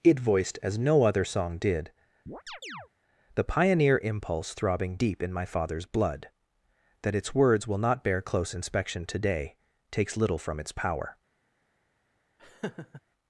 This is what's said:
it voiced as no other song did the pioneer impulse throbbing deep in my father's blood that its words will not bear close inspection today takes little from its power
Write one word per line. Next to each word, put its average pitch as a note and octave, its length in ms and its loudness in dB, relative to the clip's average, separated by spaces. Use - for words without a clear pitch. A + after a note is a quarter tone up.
it D#3 160 8
voiced G#2 440 2
as G2+ 160 -2
no C#3 240 6
other G2+ 200 4
song F2 360 -2
did F2 320 0
the G#2 80 0
pioneer D#3+ 580 4
impulse G2+ 520 -4
throbbing F#2 420 -2
deep G2 280 0
in F2+ 100 -4
my F2+ 140 -4
father's E2 400 -4
blood E2 420 -2
that G#2+ 140 -2
its - 200 -2
words B2+ 320 4
will G#2 120 -2
not A#2+ 260 0
bear F#2+ 160 2
close F2+ 340 -2
inspection F2+ 520 -4
today F#2+ 500 -4
takes - 280 -2
little G2+ 200 2
from D#2 220 -6
its D2+ 120 -10
power - 440 -6